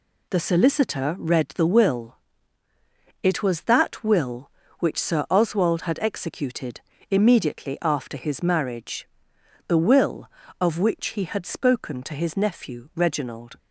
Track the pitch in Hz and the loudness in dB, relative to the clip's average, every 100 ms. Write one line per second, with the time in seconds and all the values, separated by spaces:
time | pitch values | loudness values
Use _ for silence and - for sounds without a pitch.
0 | _ _ _ 180 - 175 247 - 254 143 | _ _ _ -4 2 4 4 4 -2 0
1 | 135 190 165 165 151 - 165 214 202 123 | -4 -4 0 0 0 0 4 4 4 0
2 | 113 _ _ _ _ _ _ _ _ _ | -8 _ _ _ _ _ _ _ _ _
3 | _ _ 180 185 202 175 - 247 - - | _ _ -2 0 -2 -2 2 2 2 -4
4 | 214 196 127 120 131 _ _ _ 170 - | 0 0 0 -8 -14 _ _ _ -4 -2
5 | - 160 - 190 226 208 175 165 - 160 | -2 -2 2 2 2 2 0 0 -2 -2
6 | 220 - - - 135 - 127 - _ _ | -4 -4 -10 -6 -8 -6 -10 -10 _ _
7 | _ 190 220 240 160 - 147 135 160 147 | _ 4 6 6 2 -4 -10 -4 -2 -2
8 | - - 156 139 175 170 131 120 - - | -4 -6 -4 -2 0 0 -2 -6 -10 -14
9 | - _ _ _ _ _ - 165 170 269 | -14 _ _ _ _ _ 0 2 4 4
10 | 156 - - _ - - 175 160 214 - | 4 -4 -14 _ -20 -2 -2 2 0 0
11 | - - 185 196 - - 254 247 - 127 | -6 -6 -4 -6 -8 -2 0 0 -2 -10
12 | - 143 165 - 202 - - 120 120 - | -8 -6 -4 0 -2 -4 -12 -12 -12 -2
13 | 170 156 123 113 117 - _ | 0 0 -6 -8 -14 -20 _